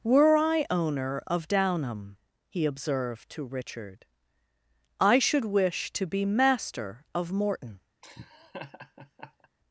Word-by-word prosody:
"Were 285 +7 +7
I 315 0 +2
owner 140 -6 -1
of 175 -2 -2
Downham," 140 - -1 0.3
he 170 -4 -2
observed 135 -5 -4
to 150 - -8
Richard, 120 -6 -10 0.9
"I 250 - +7
should 275 -1 +2
wish 195 -4 0
to 190 - -2
be 195 +4 -2
master 200 - 0
of 175 +1 -4
Morton." 190 - -3
170 Hz, 105 wpm, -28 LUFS, 130-205 Hz, 0.9 s, Were